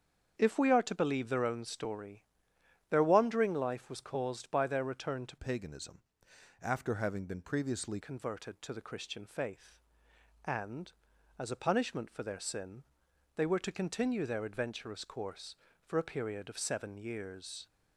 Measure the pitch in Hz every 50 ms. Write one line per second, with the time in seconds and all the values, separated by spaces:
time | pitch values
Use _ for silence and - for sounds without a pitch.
0 | _ _ _ _ _ _ _ - 214 220 - - 277 269 254 240 - - 185 -
1 | 165 143 139 131 123 113 131 127 123 117 117 117 117 - - - 113 113 107 104
2 | 104 101 101 104 _ _ _ _ _ _ _ _ _ _ _ _ _ _ 156 151
3 | 156 156 180 208 233 233 226 226 226 202 175 147 131 123 123 123 - - 131 -
4 | - - - 135 127 127 123 120 - - - 139 135 131 139 135 131 131 131 -
5 | - 156 139 127 127 - - _ - 127 127 113 95 82 71 69 - - - -
6 | _ _ _ _ _ _ - - - - - _ - 117 127 - - - 113 104
7 | 110 104 98 98 95 90 92 90 - - - 143 143 135 123 - - - 107 101
8 | - - 139 123 - 120 107 101 - - 101 _ - - 117 110 - - - 123
9 | - - - - 104 - - - 139 110 95 - - - - _ _ _ _ _
10 | _ _ _ _ _ _ _ _ - - 131 113 101 101 117 147 180 - _ _
11 | _ _ _ _ _ _ _ - 131 113 127 - - 165 190 240 247 - - 139
12 | 117 - - - 110 107 98 92 - - - 107 92 92 101 123 - _ _ _
13 | _ _ _ _ _ _ _ - 156 160 185 185 - 196 - - 185 170 - -
14 | 247 254 247 214 156 120 117 107 107 107 101 127 120 120 113 - - 113 104 -
15 | - - - 123 104 98 - - - - - _ _ _ _ _ _ _ - 160
16 | 160 - - 147 117 107 104 101 98 - 107 - - - 131 107 - 104 101 101
17 | 107 117 117 107 98 95 92 95 92 - - - - _ _ _ _ _ _